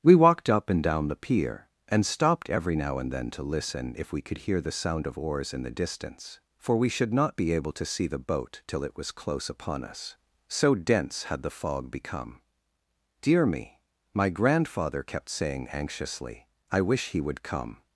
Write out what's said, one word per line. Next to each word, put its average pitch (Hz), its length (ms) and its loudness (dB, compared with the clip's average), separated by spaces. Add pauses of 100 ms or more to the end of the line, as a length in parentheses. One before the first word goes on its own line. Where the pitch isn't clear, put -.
We 170 120 12
walked 165 340 8
up 107 200 4
and 90 120 4
down 78 280 2
the 73 60 -2
pier, 67 520 -2 (200)
and 107 180 4
stopped - 440 0
every 87 260 0
now 71 220 0
and 65 140 -4
then 62 200 -4
to - 120 -8
listen 71 540 -4
if - 140 -6
we 78 100 -2
could - 180 -8
hear 95 200 0
the 76 120 -4
sound 80 340 -2
of 67 120 -6
oars 73 360 -4
in 65 80 -6
the 62 80 -6
distance, - 680 -8 (180)
for - 180 0
we 120 140 2
should 113 240 -2
not 139 220 0
be 85 160 0
able 78 220 0
to - 120 -6
see - 220 -4
the 71 100 -4
boat 65 480 -6
till - 180 -6
it 69 140 -8
was 73 140 -8
close - 360 -6
upon 69 360 -6
us, - 320 -14 (320)
so - 260 2
dense 92 520 0
had 67 180 -4
the 71 80 -4
fog 67 400 -6
become. 62 500 -10 (800)
'Dear 165 240 4
me,' 71 340 -4 (320)
my 98 200 2
grandfather 95 720 0
kept - 260 -8
saying 67 420 -4
anxiously, 69 760 -8 (240)
'I 95 100 4
wish 117 300 0
he 85 100 0
would 71 220 -6
come!' 57 380 -8 (140)